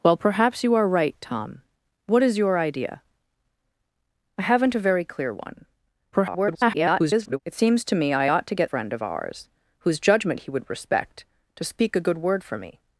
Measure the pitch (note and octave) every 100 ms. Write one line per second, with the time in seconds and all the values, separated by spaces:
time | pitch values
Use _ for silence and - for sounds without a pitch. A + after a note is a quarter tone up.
0 | E3+ E3+ G#3 G3 A#3+ - A#3+ A3+ G3+ F#3
1 | D3+ _ - A#2 G#2+ - _ _ _ _
2 | - A#3 C4 G#3 G3 F3+ D#3+ C3+ A#2 -
3 | _ _ _ _ _ _ _ _ _ _
4 | _ _ _ - F#3+ A#3+ C4 A#3+ G3 F#3
5 | E3+ - C3 G2+ - - - _ _ _
6 | _ - F#3+ F#2 G3+ E3 A#3 A3+ - F3+
7 | D#3 A3 G#3 C#3 E3+ - A3+ A#3 - F#3
8 | C#3+ C#3 C#3 E3 - F#3+ E3 C3 G#2+ A2+
9 | G#2 E2 G1+ - - _ _ _ - D#3
10 | - A3 F#3+ - - C3+ - - - A2+
11 | - - - _ _ - F3 - A3+ F#3
12 | E3+ E3+ F3 F#3+ - G#2+ F2+ - _